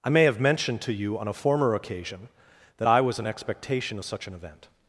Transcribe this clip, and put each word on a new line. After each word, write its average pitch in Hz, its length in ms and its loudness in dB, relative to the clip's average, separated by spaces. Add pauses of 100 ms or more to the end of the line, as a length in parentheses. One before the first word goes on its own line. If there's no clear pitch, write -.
I 127 60 -2
may 160 140 8
have 127 160 4
mentioned 135 420 0
to 120 120 -4
you 104 240 -4
on 104 100 -6
a 104 60 -4
former 139 420 2
occasion 95 540 -8 (480)
that 117 100 0
I 117 160 6
was 127 180 0
in 110 60 -6
expectation 110 720 -6
of 95 80 -10
such - 240 -10
an 95 60 -14
event. 82 340 -18 (220)